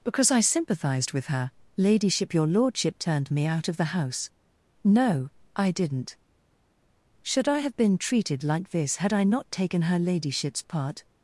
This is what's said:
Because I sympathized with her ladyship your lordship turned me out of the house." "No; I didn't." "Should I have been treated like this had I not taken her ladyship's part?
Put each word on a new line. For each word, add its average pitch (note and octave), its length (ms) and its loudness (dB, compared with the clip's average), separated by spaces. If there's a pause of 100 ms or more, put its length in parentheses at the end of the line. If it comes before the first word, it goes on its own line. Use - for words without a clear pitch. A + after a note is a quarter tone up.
Because C4 280 0
I B3+ 80 4
sympathized D#3 720 0
with C3+ 140 -4
her C3 240 -2 (260)
ladyship G3 560 2
your D#3+ 140 4
lordship G3 500 0
turned D3 320 -2
me C#3+ 160 2
out D#3+ 220 -2
of E3+ 100 -4
the D#3+ 160 0
house." C#3+ 360 -4 (540)
"No; G3 460 4 (260)
I G3 160 0
didn't." C#3+ 460 -4 (1040)
"Should - 260 -2
I D4 120 0
have C#4+ 160 -4
been G3+ 220 4
treated E3+ 440 -2
like D#3 280 -2
this D3+ 260 -2
had G3+ 160 0
I G3+ 120 2
not G#3 280 0
taken F3+ 300 -2
her F3 160 0
ladyship's D#3 640 -2
part? D3 420 -6 (200)